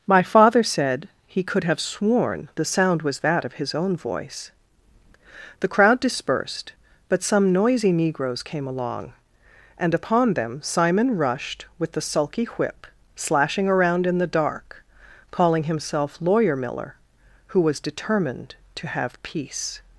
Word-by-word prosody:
My 190 -2 +7
father 220 +5 +7
said 150 - -1 0.2
he 190 - -3
could 190 +1 -1
have 160 -3 0
sworn 210 -7 -1
the 160 - -2
sound 180 -1 +2
was 140 -3 -2
that 155 -1 +1
of 125 - -8
his 145 -2 -5
own 180 +5 -1
voice. 160 - -8 1.1
The 190 - 0
crowd 200 +7 +6
dispersed, 265 - -3 0.3
but 185 -1 0
some 200 -1 +3
noisy 215 +1 +3
negroes 155 -7 -1
came 145 -4 -8
along, 125 -2 -7 0.6
and 170 -1 -1
upon 225 +6 +2
them 115 +3 -5
Simon 175 - +2
rushed 140 -2 -3
with 165 -1 -4
the 155 - -5
sulky 155 +8 -2
whip, - - -6 0.3
slashing 200 -3 +1
around 180 -1 +3
in 180 0 +1
the 180 - +1
dark, 160 -2 -3 0.5
calling 165 -3 +2
himself 150 -2 -3
"Lawyer 190 -3 +3
Miller," 125 -2 -7 0.5
who 190 - +1
was 155 -5 +1
determined 195 +7 -4 0.2
to - - -8
have - - -5
peace. 425 - -7
175 Hz, 145 wpm, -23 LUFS, 150-200 Hz, 1.1 s, My